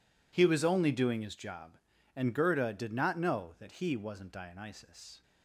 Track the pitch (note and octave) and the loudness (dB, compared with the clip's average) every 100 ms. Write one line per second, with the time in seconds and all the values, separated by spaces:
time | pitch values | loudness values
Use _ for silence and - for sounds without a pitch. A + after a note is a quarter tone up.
0 | _ _ _ - F3 D#3+ D#3+ F#3+ D#3+ B2 | _ _ _ 4 6 6 4 4 2 4
1 | B2 A#2 G#2 - G#2 F2 E2 - _ _ | 2 2 -6 -10 -12 -12 -14 -20 _ _
2 | _ - B2+ A2 E3+ D3+ A#2+ G2+ A#2 A#2 | _ -2 -2 2 2 2 0 -2 -6 -2
3 | E3 F3 F3 A#2+ E2+ D#2+ G#2 - F#3 A#2+ | -2 0 0 -2 -4 -16 -20 -6 -4 -2
4 | G#2+ G2 F#2+ F#2+ F2 F2+ G#2+ - - - | -6 -10 -12 -12 -12 -12 -14 -14 -20 -20
5 | - - _ _ | -20 -20 _ _